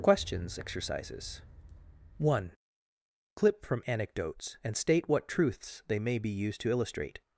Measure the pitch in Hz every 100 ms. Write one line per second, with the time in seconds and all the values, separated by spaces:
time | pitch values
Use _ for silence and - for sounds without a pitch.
0 | - 196 - 90 87 - - 92 - 69
1 | 71 - - - - - - - - -
2 | - - 151 127 92 - _ _ _ _
3 | _ _ _ - 208 202 - 120 - 113
4 | 101 - 80 - - - 117 110 - 165
5 | - 147 - - 147 - - - - 107
6 | 113 120 107 98 104 - 113 123 117 -
7 | 71 - _